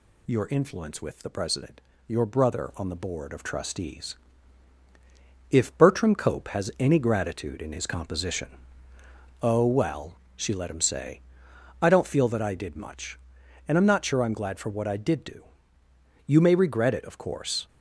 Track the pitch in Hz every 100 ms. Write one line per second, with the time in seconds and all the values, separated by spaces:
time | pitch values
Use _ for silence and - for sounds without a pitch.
0 | _ _ - 113 101 139 139 95 80 -
1 | 78 - - - 82 69 - - _ _
2 | - 113 110 131 127 - 67 - 95 85
3 | 98 85 71 - - 71 - - 82 -
4 | - - _ _ _ - _ _ _ _
5 | _ - - _ - 135 - - 175 185
6 | 160 - - 71 - 101 101 - 127 165
7 | 117 104 85 - 73 - 78 78 - 85
8 | 76 82 90 - - - - - - -
9 | - - - _ 120 117 120 131 90 76
10 | 76 - _ - - 95 87 80 - 67
11 | 65 - - - - - - - 170 185
12 | - 143 120 113 107 90 92 78 - -
13 | - - - - - - - 160 202 202
14 | - 131 117 107 98 98 110 104 104 104
15 | 107 160 - - - _ _ _ _ _
16 | _ _ - 151 175 175 185 113 123 110
17 | - - - - - - - _